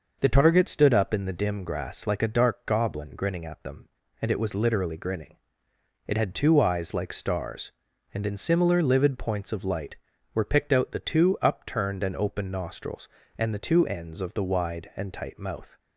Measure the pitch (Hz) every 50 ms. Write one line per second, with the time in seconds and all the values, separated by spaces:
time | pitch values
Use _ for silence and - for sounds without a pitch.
0 | _ _ _ _ - 127 - 139 143 165 165 180 185 - - - 151 139 127 104
1 | 98 - 104 101 98 95 90 - 101 104 104 101 92 82 76 73 67 65 - -
2 | - 107 104 - 117 107 110 120 123 120 - _ _ - 107 110 117 110 - 76
3 | 76 73 - - 98 98 92 87 82 80 76 _ _ 71 71 - - _ _ _
4 | _ _ _ _ - 113 110 - 110 104 - 101 113 117 113 98 92 85 82 80
5 | - 92 95 82 76 - - _ _ _ _ _ _ _ _ _ _ _ _ _
6 | _ - 107 110 113 95 92 - 139 151 160 147 110 92 90 87 85 - - 92
7 | 87 - - - - 98 90 85 64 57 57 - - - _ _ _ _ _ _
8 | _ _ - 104 101 104 101 98 - - 170 170 175 175 175 175 165 131 127 135
9 | 139 143 131 - - 113 107 101 98 - 110 95 95 95 90 82 76 - - -
10 | _ _ _ _ _ _ _ 113 107 _ - 147 - _ 139 127 - - - 101
11 | _ - - 156 170 185 190 - - 131 - _ _ - - 117 98 98 98 92
12 | 98 95 92 73 104 98 _ - 98 95 95 92 90 82 - - - - - -
13 | - _ _ _ _ _ _ - 113 110 107 104 - - 160 175 - - 101 87
14 | 85 82 80 98 95 90 - 107 98 92 95 90 87 85 85 85 82 - _ -
15 | 104 98 - - - 69 - - 95 95 85 - - - _ _ _ _ _